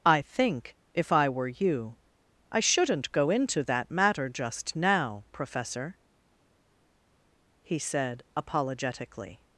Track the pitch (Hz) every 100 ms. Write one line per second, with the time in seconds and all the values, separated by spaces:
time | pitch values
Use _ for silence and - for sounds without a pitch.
0 | 175 156 - - 254 131 - _ _ -
1 | 160 160 143 127 127 120 196 139 113 117
2 | _ _ _ _ _ 220 - - 330 160
3 | - 160 143 220 269 160 135 123 120 170
4 | 202 202 131 127 117 - - 160 185 196
5 | 127 104 - - 139 131 120 123 147 -
6 | _ _ _ _ _ _ _ _ _ _
7 | _ _ _ _ _ _ - 156 - 147
8 | 131 123 - - - 156 131 127 135 -
9 | 120 - 98 110 _